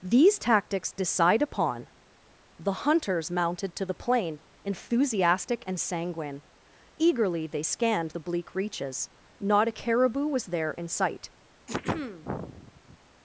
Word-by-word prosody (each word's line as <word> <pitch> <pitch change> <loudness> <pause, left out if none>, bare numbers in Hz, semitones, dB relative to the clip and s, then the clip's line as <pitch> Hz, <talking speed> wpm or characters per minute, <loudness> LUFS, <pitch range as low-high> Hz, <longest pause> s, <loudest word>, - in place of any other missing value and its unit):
"These 290 - +7
tactics 200 -5 +2
decide 185 +2 +3
upon, 295 - -1 0.7
the 200 - -1
hunters 190 - +1
mounted 175 +1 -1
to 195 - -2
the 185 - -3
plain, 185 -10 0 0.2
enthusiastic 200 -1 +1
and 185 -2 -3
sanguine. 165 -5 -4 0.6
Eagerly 220 - +3
they 150 -1 -4
scanned 170 -1 +1
the 170 - -7
bleak 175 +2 -5
reaches. 140 -10 -3 0.3
Not 205 +2 +4
a - - 0
caribou 255 +5 +2
was 260 -6 -1
there 160 -4 -2
in 170 0 -8
sight. - - -1
190 Hz, 120 wpm, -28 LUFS, 170-230 Hz, 0.7 s, These